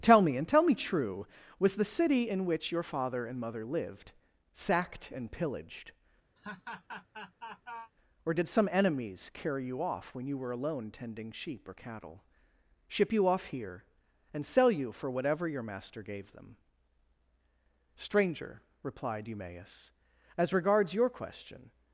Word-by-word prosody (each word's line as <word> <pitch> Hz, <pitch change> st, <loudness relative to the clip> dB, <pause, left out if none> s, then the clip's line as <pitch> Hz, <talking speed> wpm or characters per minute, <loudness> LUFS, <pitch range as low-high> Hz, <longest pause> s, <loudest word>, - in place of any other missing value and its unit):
Tell 225 Hz, -1 st, +11 dB
me, 155 Hz, -8 st, +3 dB
and 140 Hz, +5 st, -2 dB
tell 305 Hz, +3 st, +8 dB
me 325 Hz, -4 st, +6 dB
true, -, -, -2 dB, 0.3 s
was 195 Hz, +1 st, +4 dB
the 210 Hz, 0 st, +2 dB
city 260 Hz, -, +3 dB
in 190 Hz, -3 st, -1 dB
which 160 Hz, -2 st, -1 dB
your 170 Hz, 0 st, -1 dB
father 130 Hz, -6 st, -3 dB
and 125 Hz, +2 st, -8 dB
mother 115 Hz, -1 st, -6 dB
lived 115 Hz, -7 st, -6 dB, 0.4 s
sacked 175 Hz, +1 st, -1 dB
and 120 Hz, -4 st, -9 dB
pillaged, -, -, -7 dB, 2.3 s
or 165 Hz, -, +1 dB
did 175 Hz, 0 st, 0 dB
some 220 Hz, -3 st, +4 dB
enemies 140 Hz, -, +1 dB
carry 135 Hz, -5 st, -4 dB
you 130 Hz, +6 st, -4 dB
off 180 Hz, -, -5 dB
when 125 Hz, 0 st, -8 dB
you 140 Hz, 0 st, -4 dB
were 125 Hz, -1 st, -5 dB
alone 125 Hz, -2 st, -4 dB
tending 110 Hz, 0 st, -11 dB
sheep -, -, -9 dB
or -, -, -12 dB
cattle, -, -, -14 dB, 0.7 s
ship 205 Hz, +2 st, +2 dB
you 205 Hz, -4 st, +5 dB
off 185 Hz, +1 st, +2 dB
here, 105 Hz, -, -9 dB, 0.5 s
and 150 Hz, -1 st, -5 dB
sell 255 Hz, -, +6 dB
you 135 Hz, -, -2 dB
for 135 Hz, +4 st, -6 dB
whatever 145 Hz, +7 st, 0 dB
your 145 Hz, -5 st, -4 dB
master 105 Hz, 0 st, -10 dB
gave 100 Hz, 0 st, -11 dB
them?" -, -, -21 dB, 1.4 s
"Stranger," 190 Hz, -8 st, 0 dB, 0.2 s
replied 110 Hz, +1 st, -6 dB
Eumaeus, 90 Hz, -3 st, -11 dB, 0.5 s
"as 175 Hz, +2 st, +2 dB
regards 200 Hz, +1 st, +4 dB
your 245 Hz, +3 st, +4 dB
question -, -, -13 dB
150 Hz, 150 wpm, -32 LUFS, 115-190 Hz, 2.3 s, Tell